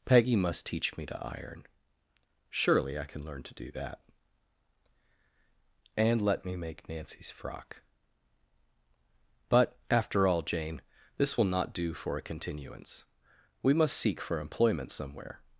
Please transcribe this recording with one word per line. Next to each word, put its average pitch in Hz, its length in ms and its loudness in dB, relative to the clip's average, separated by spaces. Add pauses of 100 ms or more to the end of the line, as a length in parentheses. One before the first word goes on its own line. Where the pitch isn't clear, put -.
Peggy 123 300 6
must 90 300 2
teach - 320 -4
me 78 80 -6
to - 120 -8
iron - 480 -10 (840)
surely 73 480 2
I 73 60 -4
can 76 180 -10
learn 71 200 -8
to - 100 -14
do - 180 -10
that - 300 -8 (2000)
and 113 240 2
let 101 240 0
me 92 100 -4
make 82 320 -8
Nancy's - 440 -8
frock. - 500 -12 (1700)
But, 123 280 4 (120)
after 104 380 2
all, 85 140 2
Jane, 80 400 -4 (360)
this - 200 2
will 107 100 4
not 92 280 0
do 85 200 0
for - 240 -4
a 73 40 -6
continuance; 76 840 -8 (580)
we 135 120 4
must 156 220 4
seek - 240 2
for 80 200 -2
employment 76 520 0
somewhere. - 520 -8 (180)